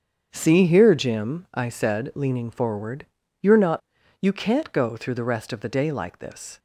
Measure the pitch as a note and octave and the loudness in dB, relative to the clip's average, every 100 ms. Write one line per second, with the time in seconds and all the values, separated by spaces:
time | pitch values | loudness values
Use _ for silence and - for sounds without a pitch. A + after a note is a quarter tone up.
0 | _ _ _ - D#3+ E3+ F3+ F3 A3+ D#3 | _ _ _ -2 4 4 6 6 6 6
1 | B2+ A2 G#2 E3 F#3 - A#2+ - A#2 G#2 | 0 -2 -4 -8 -8 -6 -6 -2 -2 -2
2 | C#3 - C#3 B2+ A#2 - A#2+ G#2 A2 C3+ | -6 -6 -4 -4 -6 -4 -4 -4 -8 -12
3 | - _ _ _ F#3+ A3 F3+ D#3+ _ _ | -16 _ _ _ 4 4 4 -2 _ _
4 | _ _ F#3+ F#3+ G3 C4 D#4+ D#3 A#2+ A2+ | _ _ -2 -2 -2 -2 -2 -2 -2 -4
5 | - A#2+ A#2+ A#2 - G#2+ A2+ C3+ D3+ C3 | -8 -4 -4 -4 -6 -10 -6 -4 -4 -4
6 | F2 _ - - - - | -10 _ -18 -16 -20 -18